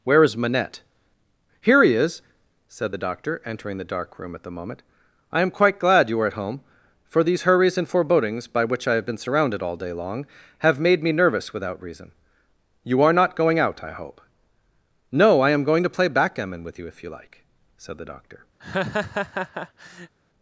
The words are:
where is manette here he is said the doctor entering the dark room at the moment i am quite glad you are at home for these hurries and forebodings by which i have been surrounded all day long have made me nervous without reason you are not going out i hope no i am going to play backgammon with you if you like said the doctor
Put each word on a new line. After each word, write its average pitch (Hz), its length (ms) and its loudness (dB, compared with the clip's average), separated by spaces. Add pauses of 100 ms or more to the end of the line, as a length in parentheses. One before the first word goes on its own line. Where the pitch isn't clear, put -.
where 147 200 6
is 117 120 2
manette 120 460 -4 (800)
here 269 220 6
he 151 100 6
is 139 300 0 (440)
said 107 240 -6
the 92 140 -8
doctor 95 400 -6
entering 104 320 -8
the 92 200 -8
dark 87 220 -8
room 90 160 -10
at 80 100 -16
the 87 80 -12
moment 87 300 -10 (480)
i 160 120 -2
am 185 80 0
quite 196 280 2
glad 175 300 4
you 113 140 -2
are 107 60 2
at 104 120 -4
home 110 220 -6 (420)
for - 180 0
these 175 200 0
hurries 185 360 4
and 170 80 -2
forebodings 139 640 0
by 117 160 0
which 120 240 -2
i 120 60 2
have 110 120 0
been 113 120 -6
surrounded 123 440 -2
all 87 140 -4
day 90 160 -8
long 92 340 -8 (340)
have 151 200 2
made 170 240 2
me 165 80 0
nervous 156 400 0
without 92 300 -8
reason 87 300 -16 (720)
you 127 200 0
are 160 120 6
not 180 220 2
going 165 240 0
out 117 240 -2
i 80 80 -12
hope 80 300 -16 (920)
no 160 300 4
i 135 80 4
am 143 160 2
going 160 180 2
to 170 120 -4
play 180 120 0
backgammon 104 560 -2
with 82 140 -12
you 85 100 -12
if - 160 -16
you 85 60 -12
like - 340 -20 (320)
said - 220 -16
the 80 80 -14
doctor - 400 -20 (2000)